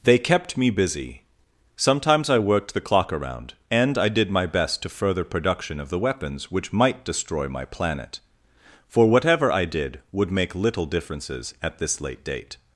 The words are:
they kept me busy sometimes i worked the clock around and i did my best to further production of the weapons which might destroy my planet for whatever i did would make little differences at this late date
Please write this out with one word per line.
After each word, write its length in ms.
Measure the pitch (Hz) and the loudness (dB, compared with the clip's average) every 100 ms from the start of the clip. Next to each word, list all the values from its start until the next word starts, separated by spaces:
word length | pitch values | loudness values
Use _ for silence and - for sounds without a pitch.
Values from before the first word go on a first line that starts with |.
they 140 | - 123 | 6 4
kept 400 | - 175 - - | 4 0 0 0
me 140 | 127 | 2
busy 500 | 104 92 73 62 - _ _ _ _ _ | 2 0 0 -10 -14 _ _ _ _ _
sometimes 520 | - - 139 160 151 147 | -2 0 2 4 2 4
i 120 | 123 | 2
worked 340 | 101 104 - | 4 2 2
the 80 | - | -8
clock 320 | - 98 87 | 2 2 2
around 400 | 76 65 62 64 - _ | -4 -6 -10 -12 -20 _
and 300 | 117 131 131 | 2 2 2
i 100 | 107 | 2
did 220 | 110 101 | 2 2
my 160 | 95 90 | 0 0
best 340 | 87 80 - | 0 0 -4
to 80 | 95 | -8
further 340 | - 101 90 | -2 -2 0
production 560 | 85 87 85 90 - 76 | -2 -2 -2 -2 -6 -8
of 100 | 71 | -6
the 100 | 87 | -2
weapons 520 | 123 135 76 69 - | -2 -4 -8 -8 -6
which 220 | 92 - | -6 -4
might 320 | 101 127 - | 0 0 0
destroy 420 | - 82 - 78 69 | -6 -6 -4 -4 -4
my 180 | 65 | -6
planet 540 | 67 - 85 71 58 - _ _ _ _ - _ _ | -10 -6 -4 -4 -10 -16 _ _ _ _ -20 _ _
for 200 | 117 113 | 4 6
whatever 440 | 123 156 165 143 | 6 4 2 2
i 140 | 82 | 2
did 340 | 85 80 67 65 _ | 0 -2 -6 -8 _
would 200 | 98 95 | -4 0
make 240 | 95 90 | 0 -2
little 320 | 92 110 104 80 | 0 -2 -2 -2
differences 680 | 85 - 78 - 64 58 - | -4 -4 -12 -8 -10 -10 -8
at 160 | 82 - | -8 -4
this 240 | 80 - | -6 -4
late 220 | 71 64 | -6 -8
date 340 | - 67 - - _ | -8 -8 -10 -20 _